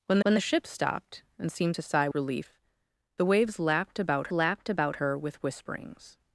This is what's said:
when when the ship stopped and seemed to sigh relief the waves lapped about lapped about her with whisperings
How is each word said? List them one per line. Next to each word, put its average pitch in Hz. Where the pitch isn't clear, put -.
when 196
when 208
the 214
ship 320
stopped -
and 165
seemed 170
to 160
sigh 147
relief 139
the 180
waves 208
lapped 160
about 147
lapped 170
about 151
her 139
with 147
whisperings -